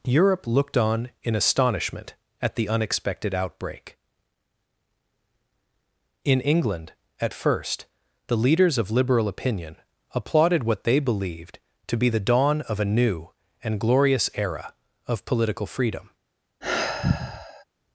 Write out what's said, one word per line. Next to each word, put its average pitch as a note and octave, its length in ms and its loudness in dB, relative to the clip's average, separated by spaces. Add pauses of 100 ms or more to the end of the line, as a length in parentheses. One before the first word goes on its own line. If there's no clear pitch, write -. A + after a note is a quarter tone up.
Europe F3+ 440 2
looked B2 300 0
on A2+ 340 0 (100)
in A2+ 140 -2
astonishment G#2+ 800 -2 (260)
at B2 140 -4
the A2 120 -2
unexpected G#2 680 -2
outbreak. F#2 640 -8 (2250)
In C3 160 4
England A#2+ 520 0 (260)
at A#2 160 -2
first - 500 -2 (400)
the A#2 120 0
leaders D3 420 4
of G2+ 100 -2
liberal A#2+ 380 2
opinion F#2 480 -4 (380)
applauded D#3 500 2
what A2 220 -2
they B2 120 2
believed G2 600 -4 (260)
to - 120 -2
be B2 120 2
the A2 120 2
dawn C3+ 420 2
of G#2 180 -4
a G#2 60 0
new G#2 440 0 (320)
and A2 180 -2
glorious C3 560 2
era F2 380 -4 (340)
of A#2 180 -4
political A2 400 0
freedom. - 440 -4 (1900)